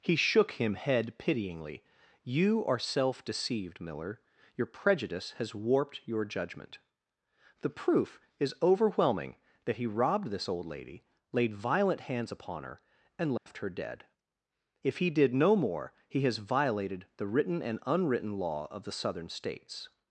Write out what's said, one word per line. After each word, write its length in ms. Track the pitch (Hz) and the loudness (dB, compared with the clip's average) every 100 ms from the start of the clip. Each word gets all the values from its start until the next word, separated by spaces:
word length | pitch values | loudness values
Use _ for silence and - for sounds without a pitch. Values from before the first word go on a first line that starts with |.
He 140 | - | 2
shook 380 | 165 - 226 - | 2 6 4 4
him 200 | - 113 | 0 0
head 440 | 95 - 127 113 - | 0 0 0 0 -4
pityingly. 640 | - 131 95 82 78 71 _ _ _ _ | -2 0 -2 -8 -10 -12 _ _ _ _
'You 420 | 127 135 196 226 | -4 2 2 2
are 140 | - 123 | 0 -2
self 440 | - 143 131 127 | 0 0 0 -2
deceived, 560 | - - - 117 90 - | -6 -6 -4 -4 -6 -10
Miller; 400 | 85 76 85 110 _ _ _ - | -10 -8 -8 -10 _ _ _ -4
your 80 | |
prejudice 680 | 117 - 202 180 107 87 - | -4 0 2 2 0 -6 -8
has 200 | - 110 | -6 -6
warped 480 | 104 110 135 147 - - | -4 2 2 2 -8 -6
your 180 | 110 | -4
judgment. 540 | 104 98 90 - - - _ _ _ _ _ _ - _ | -2 -4 -6 -8 -16 -20 _ _ _ _ _ _ -20 _
The 80 | - | -6
proof 500 | - - 220 104 - _ _ | -2 2 4 2 -6 _ _
is 160 | 139 - | -4 2
overwhelming 720 | 165 190 220 - 156 95 67 - _ _ | 4 6 4 4 2 2 -4 -12 _ _
that 120 | - 117 | -6 -4
he 80 | |
robbed 440 | 117 104 131 208 165 | -2 0 2 2 -2
this 200 | 98 - | -6 -4
old 160 | 87 | -4
lady, 380 | 80 73 62 80 _ _ _ | -4 -10 -10 -16 _ _ _
laid 220 | 123 120 | 0 2
violent 480 | 101 117 165 196 - | 0 0 2 2 0
hands 300 | - 123 117 | -4 -4 -4
upon 320 | - - 82 | -8 -8 -8
her, 160 | 67 64 _ _ _ - | -10 -14 _ _ _ -4
and 120 | 160 | -2
left 260 | 117 - - | -2 -6 -8
her 100 | 101 | -8
dead. 360 | 90 60 62 - _ _ _ _ _ _ _ | -6 -8 -10 -16 _ _ _ _ _ _ _
If 160 | 139 - | -2 2
he 140 | 180 | 2
did 240 | 151 135 | 6 4
no 200 | 131 170 | 6 6
more, 380 | 214 120 80 64 _ _ | 6 4 -2 -6 _ _
he 120 | 139 | 0
has 180 | 135 107 | 0 0
violated 680 | 98 127 143 104 98 92 - _ | -2 0 2 0 -2 -6 -10 _
the 100 | 101 | 0
written 340 | 120 185 170 | 0 2 -2
and 180 | 117 110 | -2 -4
unwritten 520 | - 165 170 120 104 101 | 0 2 2 0 -2 -4
law 300 | 87 76 76 | -2 -4 -6
of 120 | 101 | -10
the 80 | 98 | -10
Southern 380 | - 110 87 85 | -6 -4 -4 -10
States. 600 | - - - - - - _ _ | -8 -8 -8 -12 -16 -16 _ _